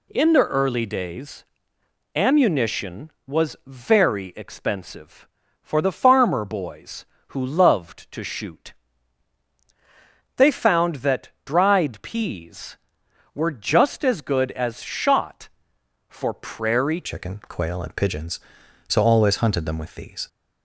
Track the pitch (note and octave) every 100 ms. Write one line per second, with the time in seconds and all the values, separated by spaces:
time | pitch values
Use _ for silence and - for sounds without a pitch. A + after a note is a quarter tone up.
0 | _ A3+ D#4+ D#4+ G3 C3+ C3+ B2 A2 G2
1 | F2+ F2+ C#3+ - _ _ _ _ _ _
2 | _ D3 G3+ D4+ A#3+ D3 A2+ - F#2+ F2+
3 | D#3 _ - D3 D#3+ - - C3 A#2+ A3
4 | D#3+ G2+ F#2 G#2+ G2+ - A#2+ G2 F2 -
5 | D#2 - _ _ _ _ _ D3+ F3+ -
6 | B3+ C4 A#3 C3 G#2 G#2 F2 D2+ D#2+ -
7 | - _ _ C3+ B2+ D#3+ F3 G#2+ E2+ -
8 | - - G2+ - G2+ D#2+ - _ _ _
9 | _ _ _ _ _ _ _ _ _ _
10 | _ _ _ - D4 - A3 E3+ F3 C#3+
11 | C3+ C3 - _ - D#3+ G3 G3 D3 A2
12 | - A3+ G#3+ F#2+ E2+ - - - _ _
13 | _ _ _ C#3 E3 B2+ - F#3 C4 -
14 | C#4 F#3+ - C3+ C3 - B2 A2+ - -
15 | - C#4 - - - _ _ _ _ _
16 | _ - B2 G#2+ - - A2 A#2+ C#3+ D#3+
17 | - E2+ E2 G2+ - - E2 F2+ E2+ -
18 | G2 E2 E2 - _ - _ _ _ -
19 | A2 A2+ G#2+ - A2+ F#2 D#2+ D#2+ E2 -
20 | - - - _ _ _